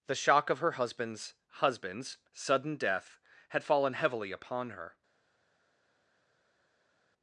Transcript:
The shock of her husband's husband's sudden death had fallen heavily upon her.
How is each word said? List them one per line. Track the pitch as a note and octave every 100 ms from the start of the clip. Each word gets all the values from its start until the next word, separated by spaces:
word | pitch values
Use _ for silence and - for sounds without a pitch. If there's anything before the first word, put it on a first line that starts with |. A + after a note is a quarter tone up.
| -
The |
shock | C3+ - D3 C#3+
of | C#3+
her | E3
husband's | D3 A#2+ - A2+ G#2+ - - _
husband's | - D3 A#2 F#2 G2 C3+ - _
sudden | - - C3 C#3+ C#3+
death | A#2 F#2 - - _ - _
had | D3
fallen | - D3 C#3
heavily | A#2+ D#3 A#2+ G2+
upon | F2+ - B2 B2
her. | G2 E2+ _ _ _ _ _ _ _ _ _ _ _ _ _ _ _ _ _ _ _ _ _ _ _